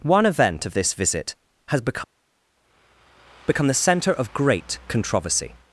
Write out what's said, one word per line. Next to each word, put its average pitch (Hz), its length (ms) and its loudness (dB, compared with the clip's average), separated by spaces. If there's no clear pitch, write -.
One 190 220 4
event 123 400 2
of 92 80 -8
this 92 220 -2
visit - 420 -4
has 139 120 0
become 123 240 -6
become 147 200 2
the 135 80 2
centre 180 380 2
of 123 200 -4
great 131 540 0
controversy. 92 720 -2